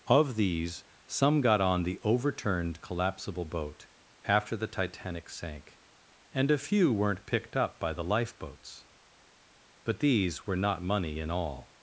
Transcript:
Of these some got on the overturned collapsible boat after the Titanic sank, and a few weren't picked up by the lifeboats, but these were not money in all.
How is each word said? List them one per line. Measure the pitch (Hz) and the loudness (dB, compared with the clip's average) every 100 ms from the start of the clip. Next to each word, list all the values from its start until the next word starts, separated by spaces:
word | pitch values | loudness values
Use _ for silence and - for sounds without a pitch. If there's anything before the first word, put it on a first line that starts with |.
| - | 6
Of | 131 147 | 4 6
these | 110 98 82 85 - - - | 2 2 2 -2 -6 -16 -20
some | - - 139 151 | -10 0 2 4
got | 123 104 | 4 4
on | 95 90 | 4 2
the | 87 92 | 0 0
overturned | 104 120 139 - 107 90 85 78 | 0 2 0 -2 -2 0 -2 -6
collapsible | - 87 92 95 - 90 | -6 -2 -2 -2 -8 -6
boat | 80 80 76 - - - _ - | -4 -4 -6 -10 -20 -20 _ -10
after | - 104 - | 2 2 2
the | 107 107 | -6 -6
Titanic | - 92 - 95 85 - | -4 -6 -6 -8 -8 -10
sank, | - 85 76 - - - - - - - | -10 -10 -10 -16 -20 -20 -20 -20 -20 -8
and | 131 139 | -2 2
a | 147 | 0
few | - 208 165 | 2 2 4
weren't | 104 104 95 | 4 2 0
picked | - 113 - | -2 -4 -2
up | 135 110 - | -2 -2 -2
by | 85 | -4
the | 80 | -2
lifeboats, | 85 110 117 - 76 71 - - - - _ - - _ _ - - - | 0 0 0 -8 -14 -14 -20 -20 -20 -20 _ -20 -20 _ _ -20 -20 -8
but | - 107 | -4 0
these | 147 117 92 80 - | 2 4 2 -2 -4
were | 92 | 0
not | 101 82 | 0 -2
money | 90 101 82 76 | 0 0 0 -4
in | 78 | -2
all. | 87 82 67 - - | -2 -2 -6 -14 -20